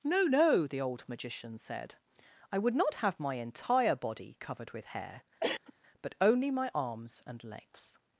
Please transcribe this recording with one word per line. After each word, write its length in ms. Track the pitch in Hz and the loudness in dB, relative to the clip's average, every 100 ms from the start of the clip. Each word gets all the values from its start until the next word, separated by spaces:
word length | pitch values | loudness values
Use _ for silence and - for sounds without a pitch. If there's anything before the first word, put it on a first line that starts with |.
"No, 200 | 285 370 | 2 4
no," 420 | 359 262 330 220 | 6 6 6 6
the 160 | 147 135 | 2 0
old 220 | 131 123 - | -2 -4 -8
magician 500 | 120 123 - 117 113 | -8 -6 -8 -10 -10
said, 380 | - 117 120 - _ - - - - | -8 -8 -8 -16 _ -20 -20 -20 -4
"I 60 | 196 | 2
would 180 | 226 | 2
not 200 | 247 415 | 4 2
have 240 | - 214 - | 2 -2 0
my 160 | 143 | -4
entire 600 | 131 117 - - 254 233 | -2 -6 -8 2 4 4
body 400 | 135 120 113 101 - | 2 -2 -6 -10 -12
covered 320 | - 123 117 | -10 -10 -8
with 140 | 110 | -10
hair, 360 | - 98 92 110 _ _ - - - _ _ _ | -8 -8 -8 -12 _ _ -2 -2 -8 _ _ _
but 140 | 143 - | -10 2
only 300 | 196 247 277 | 4 4 2
my 200 | 262 262 | 0 -2
arms 480 | 151 123 113 117 - | -2 -2 -4 -8 -10
and 180 | - 120 | -8 -10
legs." 540 | 113 104 _ - - - _ | -10 -12 _ -6 -6 -6 _